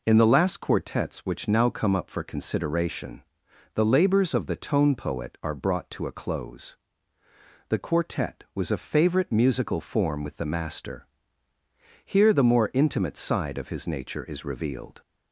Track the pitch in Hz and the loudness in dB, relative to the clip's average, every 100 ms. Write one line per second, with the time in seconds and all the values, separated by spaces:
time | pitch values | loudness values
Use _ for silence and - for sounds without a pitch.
0 | - 110 113 135 185 - - 107 - 131 | 6 6 8 6 2 -2 0 0 0 -4
1 | 80 - - 87 - 110 120 - 104 95 | -4 -6 -6 -4 0 2 2 0 0 0
2 | - 90 - 73 - 98 78 80 85 - | -2 -8 -6 -8 -4 -4 -2 -2 -2 -6
3 | 69 58 _ _ _ _ _ - 107 131 | -12 -14 _ _ _ _ _ -2 2 2
4 | 185 196 190 120 76 85 - 143 147 135 | 4 2 0 -2 -2 -6 -2 2 2 0
5 | - 64 60 _ 80 73 98 90 - - | -4 -6 -8 _ -8 -4 -2 -2 -6 -8
6 | 76 - - 78 58 60 - - _ _ | -8 -6 -6 -6 -6 -14 -20 -20 _ _
7 | _ _ _ _ - _ _ 107 - 170 | _ _ _ _ -20 _ _ -4 0 -2
8 | 165 - 107 - - - 90 104 - 147 | 0 -4 -4 -6 -12 -6 -2 -4 0 2
9 | 170 180 - 110 127 127 113 85 - 117 | 2 2 0 2 2 2 -2 -4 -2 -2
10 | 87 76 76 - 78 85 80 - - 64 | 0 -2 -6 -6 -4 -2 -4 -8 -12 -14
11 | _ _ _ _ _ _ _ _ _ _ | _ _ _ _ _ _ _ _ _ _
12 | _ 196 214 156 120 120 110 127 147 - | _ 4 6 6 4 4 2 2 2 2
13 | 85 - - 110 76 67 67 78 85 73 | -2 -4 -2 -2 -2 -4 -6 -6 -4 -4
14 | 65 78 65 71 73 64 78 64 55 - | -4 -8 -8 -8 -6 -4 -4 -6 -10 -18
15 | _ _ _ | _ _ _